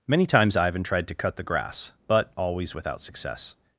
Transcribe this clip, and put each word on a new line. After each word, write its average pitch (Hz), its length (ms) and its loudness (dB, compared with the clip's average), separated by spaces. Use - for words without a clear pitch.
Many 165 180 4
times 107 320 6
Ivan 90 260 2
tried 87 240 -2
to 87 80 -10
cut - 200 -4
the 92 80 -10
grass, 71 480 -4
but 110 280 2
always 90 400 -4
without - 280 -8
success. - 540 -8